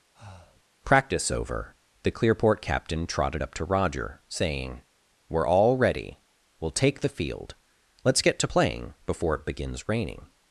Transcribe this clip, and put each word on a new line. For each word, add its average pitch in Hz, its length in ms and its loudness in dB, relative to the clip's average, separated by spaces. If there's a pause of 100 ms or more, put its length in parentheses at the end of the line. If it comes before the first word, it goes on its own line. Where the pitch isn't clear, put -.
(840)
Practice 131 460 2
over, 58 460 -6 (280)
the 95 80 2
Clearport 110 480 2
captain 80 460 -4
trotted 71 380 -2
up 69 140 -6
to 80 100 -4
Roger, 80 640 -2
saying: 65 520 -4 (460)
"We're 80 180 0
all 101 300 4
ready. 69 460 -2 (400)
We'll 80 100 -2
take - 300 2
the 139 80 0
field. 58 460 -6 (500)
Let's 131 160 4
get - 180 2
to 156 80 2
playing 60 480 0 (140)
before 82 260 0
it - 140 -4
begins 67 420 -6
raining." 92 420 -6 (200)